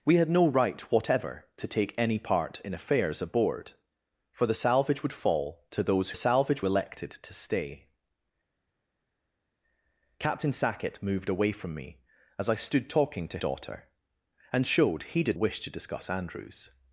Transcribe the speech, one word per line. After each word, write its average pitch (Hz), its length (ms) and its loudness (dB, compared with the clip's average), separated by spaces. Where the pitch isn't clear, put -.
We 160 120 6
had 165 140 4
no 175 180 6
right 127 340 2
whatever 110 560 0
to - 100 -6
take 104 300 0
any 113 200 2
part 87 440 0
in 98 120 -6
affairs 90 480 0
aboard, 90 520 0
for - 160 0
the 110 80 2
salvage 135 480 2
would - 100 -4
fall 78 580 -2
to 107 120 -2
those 95 320 2
salvage 131 480 2
elected - 460 -2
to - 240 -14
stay. 73 540 -4
Captain - 360 0
Sackett - 500 -2
moved 98 260 -2
away 101 220 2
from 85 240 -8
me 71 240 -12
as 101 100 0
I 113 60 2
stood - 340 -2
talking 135 380 0
to 85 120 -8
daughter - 480 -6
and 127 140 0
showed 92 380 2
he 170 200 -2
did 120 140 0
wish 98 240 0
to - 100 -8
discuss - 380 -6
Andrews. 90 600 -8